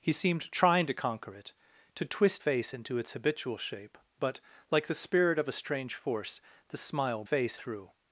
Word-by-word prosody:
He 165 Hz, -, +2 dB
seemed 165 Hz, -2 st, +1 dB
trying 175 Hz, -2 st, +6 dB
to 135 Hz, -, 0 dB
conquer 110 Hz, -5 st, -5 dB
it, 100 Hz, +1 st, -15 dB, 0.4 s
to -, -, -3 dB
twist 200 Hz, -2 st, +3 dB
face 130 Hz, -4 st, 0 dB
into 125 Hz, -1 st, -5 dB
its 120 Hz, -, -3 dB
habitual 130 Hz, -6 st, -2 dB
shape, 105 Hz, +1 st, -8 dB, 0.2 s
but, -, -, -2 dB, 0.3 s
like 155 Hz, -1 st, +3 dB
the -, -, -1 dB
spirit 170 Hz, 0 st, +4 dB
of 150 Hz, -, 0 dB
a 135 Hz, -, -3 dB
strange 135 Hz, -4 st, -3 dB
force, -, -, -3 dB, 0.3 s
the -, -, -7 dB
smile 130 Hz, -7 st, 0 dB
face 120 Hz, 0 st, 0 dB
through. 105 Hz, -6 st, -10 dB
135 Hz, 185 wpm, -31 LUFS, 115-160 Hz, 0.4 s, trying